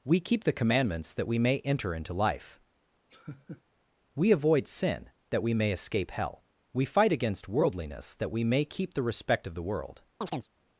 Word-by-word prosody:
We 165 +7 +4
keep 220 +6 -1
the 155 - +3
commandments 115 - +1
that - - -4
we 115 0 0
may 125 +4 +3
enter 140 -10 -1
into 80 -1 -8
life; - - -2 1.6
we 190 +9 +4
avoid 155 -5 +4
sin - - +2 0.2
that - - 0
we 115 0 0
may 110 -2 +2
escape 90 - -1
hell; - - -6 0.3
we 130 +2 +1
fight 205 +9 +4
against 110 -8 -2
worldliness 80 -5 -1
that - - -5
we 115 +1 -1
may 130 +6 +2
keep 190 +4 -6
the 140 - -1
respect 115 -4 0
of 85 - -11
the 85 - -7
world. 105 +4 -7
120 Hz, 170 wpm, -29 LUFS, 105-150 Hz, 1.6 s, We